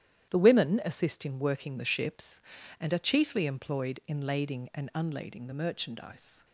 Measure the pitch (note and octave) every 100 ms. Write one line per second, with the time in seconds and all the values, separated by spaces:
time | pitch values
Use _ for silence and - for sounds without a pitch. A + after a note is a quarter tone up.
0 | _ _ _ F3+ G3+ B3 C#3+ A3 - -
1 | E3+ - D3 C3 C#3+ C#3 D3 C3 A#2+ -
2 | D3+ - - - - - - - D#3 F3
3 | - C#4+ D4+ A3 D3+ C3+ - C#3 C3 C3
4 | - D3 C#3 C#3 C#3+ B2+ B2 - C#3 -
5 | E3 C#3 - - B2 C#3 E3+ - - A#2
6 | - - - - _